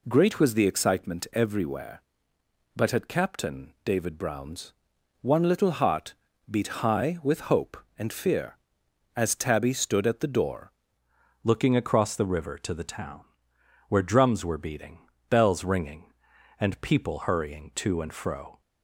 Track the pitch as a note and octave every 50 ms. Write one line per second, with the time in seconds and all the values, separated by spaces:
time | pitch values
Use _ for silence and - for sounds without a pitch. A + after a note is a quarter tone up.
0 | _ B2 A#2 C3+ F3+ G#3+ - - D#3+ B2+ G#2+ A2 G#2 F#2+ - - - G#2 F#2+ F#2
1 | - - F2 F2 - - - A2+ A#2 G#2+ G#2 G#2 E2+ C#2 C#2 C2 - G#1+ G#1 -
2 | _ _ _ _ _ _ _ _ _ _ _ _ _ _ _ - A#2 G#2+ - A2+
3 | - - - E3+ F#3 - - - - E2 C#2 C2+ C2+ - _ _ _ - G2 F#2
4 | E2 F2 D#2 D#2 F#2+ D#2+ D2 C#2 C#2 D2 E2 - - - _ _ _ _ _ _
5 | _ _ _ _ - A#2+ D3 E3 E3+ F3 F3+ - G#3 F#3 D3+ - C#3 F#2+ D#2+ D2+
6 | _ - - _ _ _ _ _ _ - G#2+ G#2+ G2+ - - - - A2+ G#2+ G2
7 | A2+ D#3 F3 E3+ D3 C3+ D#3 - - - C3+ F#2 C#2 _ - - _ _ _ -
8 | A2 A2 - - - F#3+ D3+ E2+ C2+ - - _ _ _ _ _ _ _ _ _
9 | _ _ _ A#2+ A#2 G#2+ - _ - C3+ A#2 G#2+ A2+ B2 B2+ - - _ A2+ G2
10 | G2+ A#2 A2+ _ - D3 B2+ A#2+ D#2 C#2 B1 G#1 - - _ _ _ _ _ _
11 | _ _ _ _ _ _ _ _ _ A2+ A#2 - - C3 B2+ B2 A#2 - - A2+
12 | G#2 - - - G#2+ F#2+ F2+ E2+ D#2+ - C#2+ D2 - - F2 D#2 - - - -
13 | F2 D2 D2 D2+ - _ _ _ _ _ _ _ _ _ _ _ _ _ G#2 G2
14 | F#2 F2 G#2 C3 C3 B2+ A2+ F2+ - E2+ D#2+ D2+ - D#2+ D2+ D2 - - D#2 E2+
15 | _ _ _ _ _ _ B2 A#2 A2+ G2+ F2+ - - F2+ F#2+ F#2 D#2+ C#2+ D2 D#2
16 | - _ _ _ _ _ _ _ _ _ _ _ G#2+ G2 F#2 _ - - D#3+ C#3
17 | - - D2+ D2 - - F#2 E2 D#2 D2 D2 D2+ D2+ D2 _ - - G#2+ F2+ E2
18 | D#2 D#2 - - - F2+ D2 C2+ - - - _ _ _ _ _